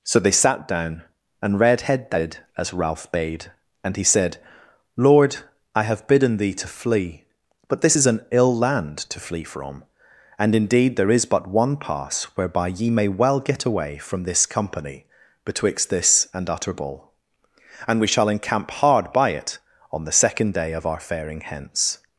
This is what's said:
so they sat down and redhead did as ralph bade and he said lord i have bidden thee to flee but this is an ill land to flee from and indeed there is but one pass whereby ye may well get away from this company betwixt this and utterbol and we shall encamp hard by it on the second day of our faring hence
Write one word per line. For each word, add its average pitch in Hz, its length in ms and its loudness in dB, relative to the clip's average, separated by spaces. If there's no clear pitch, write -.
so - 160 2
they 95 120 4
sat - 360 2
down 82 360 -6
and 101 180 -2
redhead 120 500 2
did 82 280 -2
as 90 160 -6
ralph 82 380 -4
bade 82 400 -6
and 95 120 -4
he 101 80 -6
said 90 340 2
lord 139 400 6
i 107 80 2
have 110 240 -4
bidden 131 300 4
thee 98 180 0
to - 120 -10
flee 95 580 -4
but 139 140 -2
this 160 140 6
is 139 120 4
an 113 240 2
ill 123 260 4
land 113 420 -2
to - 220 -12
flee 82 240 -8
from 69 400 -12
and 107 160 4
indeed 123 420 4
there 101 140 4
is 117 160 4
but 95 200 0
one 113 300 2
pass 71 480 -8
whereby 90 340 -2
ye 95 200 -2
may 110 200 2
well 123 320 2
get 139 260 -2
away 76 320 -4
from 92 260 -8
this 87 220 -2
company 73 580 -6
betwixt - 460 -2
this - 420 0
and 92 140 -6
utterbol 82 640 -8
and 113 140 2
we 110 60 4
shall 104 240 2
encamp 107 400 -2
hard 123 420 2
by 127 180 2
it - 280 -8
on 78 140 -8
the 73 60 -6
second 107 420 2
day 80 180 -2
of 80 140 -4
our 80 140 -4
faring 78 420 -8
hence - 560 -6